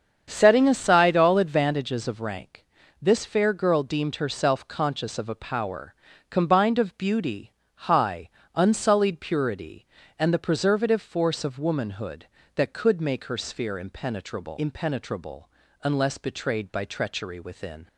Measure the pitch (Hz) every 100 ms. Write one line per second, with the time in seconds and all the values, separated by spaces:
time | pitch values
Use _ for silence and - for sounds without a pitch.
0 | _ _ - - 208 233 269 262 - 175
1 | 175 165 165 196 175 147 143 147 127 123
2 | 123 110 113 95 - - _ _ _ _
3 | 147 226 - 214 208 190 185 160 139 151
4 | 147 - 143 - 143 135 - - 151 139
5 | 120 - 110 110 - 123 104 87 71 _
6 | _ - _ 185 170 185 208 233 196 -
7 | 190 220 160 101 101 _ _ _ - 160
8 | 110 85 85 _ _ - 190 220 - 208
9 | 202 170 - 156 131 95 80 - _ _
10 | - - 160 165 - 156 190 202 220 220
11 | - 170 165 156 147 127 160 151 107 98
12 | 101 78 - _ _ - 139 - 226 180
13 | 156 127 - 117 - - 113 95 98 -
14 | 135 104 - 101 78 78 151 - 160 131
15 | - 98 78 69 _ _ _ _ 143 139
16 | 135 - 135 - 143 110 98 101 101 -
17 | 107 - 95 90 85 90 92 78 82